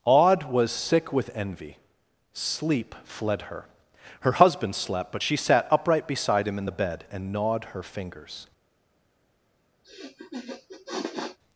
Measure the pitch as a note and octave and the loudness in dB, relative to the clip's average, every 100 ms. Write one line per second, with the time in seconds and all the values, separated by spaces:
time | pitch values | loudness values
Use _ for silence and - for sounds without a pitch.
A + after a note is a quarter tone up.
0 | - C#3 F3 F#3+ C#3 B2 A#2 - - E3 | 8 6 8 4 2 0 2 -2 2 0
1 | - C#3 - A2 G2+ F2 D2+ - _ _ | 2 -2 -2 -6 -8 -8 -14 -16 _ _
2 | _ _ _ - - - D#3+ C3+ A2 - | _ _ _ -10 -8 -4 0 -2 -2 -16
3 | - - G#2+ G2+ - F2 - _ _ _ | -18 -4 -2 -2 -4 -14 -16 _ _ _
4 | - - C3 - F3+ C#3+ G2 G2 - F#2 | -20 0 0 8 6 6 -6 -6 -4 -6
5 | F#2 G#2+ - D3 - C3 - D3+ - D#3+ | -6 -6 -4 -2 4 2 4 0 2 0
6 | - C3+ - G#2 G#2 G2+ G2 F2+ F#2+ E2 | 0 -4 2 2 2 -4 -6 -2 -4 -4
7 | - G2 F#2+ G#2 A2 F#2+ - F#2+ - - | -10 -10 -6 -2 0 -2 -4 -12 -10 -10
8 | F2+ D2+ D2+ - - _ _ _ _ _ | -10 -12 -16 -18 -18 _ _ _ _ _
9 | _ _ _ _ _ _ _ _ _ - | _ _ _ _ _ _ _ _ _ -20
10 | C#4 _ - B3+ A#3+ - _ - - - | -20 _ -14 -12 -12 -16 _ -20 -10 -8
11 | - - - - _ | -6 -6 -10 -12 _